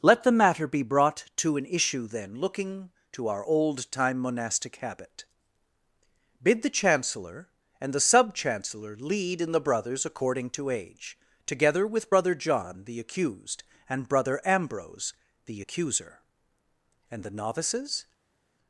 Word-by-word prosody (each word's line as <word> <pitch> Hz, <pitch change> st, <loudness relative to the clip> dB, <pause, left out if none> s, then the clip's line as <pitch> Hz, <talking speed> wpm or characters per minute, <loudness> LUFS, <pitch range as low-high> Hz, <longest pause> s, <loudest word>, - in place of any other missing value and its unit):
"Let 235 Hz, +1 st, +8 dB
the 255 Hz, -, +6 dB
matter 185 Hz, -9 st, +5 dB
be 140 Hz, +1 st, -1 dB
brought 140 Hz, +2 st, +3 dB
to 155 Hz, -3 st, +2 dB
an 135 Hz, -, -3 dB
issue 140 Hz, -8 st, +1 dB
then 105 Hz, -2 st, -9 dB
looking 190 Hz, +3 st, -5 dB, 0.2 s
to 120 Hz, -3 st, -5 dB
our 100 Hz, -1 st, -3 dB
old 155 Hz, -4 st, 0 dB
time 130 Hz, -1 st, +1 dB
monastic 120 Hz, -2 st, -2 dB
habit. 435 Hz, -, -11 dB, 1.2 s
Bid 225 Hz, -, +4 dB
the 290 Hz, -, +2 dB
chancellor 155 Hz, -, +1 dB, 0.3 s
and 135 Hz, +1 st, -5 dB
the 145 Hz, -, 0 dB
sub 240 Hz, -, +7 dB
chancellor 105 Hz, -, -4 dB
lead 180 Hz, -, -3 dB
in 165 Hz, -1 st, -2 dB
the 165 Hz, -, +3 dB
brothers 125 Hz, -1 st, -1 dB
according 130 Hz, -1 st, -3 dB
to 140 Hz, -2 st, -5 dB
age, 125 Hz, -, -7 dB, 0.3 s
together 155 Hz, +6 st, +3 dB
with 220 Hz, 0 st, -3 dB
brother 185 Hz, -2 st, +4 dB
John, 95 Hz, -, -2 dB
the 120 Hz, +1 st, -10 dB
accused, 115 Hz, -, -5 dB, 0.3 s
and 130 Hz, -1 st, -4 dB
brother 135 Hz, 0 st, +1 dB
Ambrose, 190 Hz, -6 st, -1 dB, 0.3 s
the 105 Hz, -3 st, -11 dB
accuser." 145 Hz, -, -3 dB, 0.9 s
"And -, -, -10 dB
the 105 Hz, -, -10 dB
novices?" 165 Hz, -, -3 dB
145 Hz, 140 wpm, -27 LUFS, 120-185 Hz, 1.2 s, Let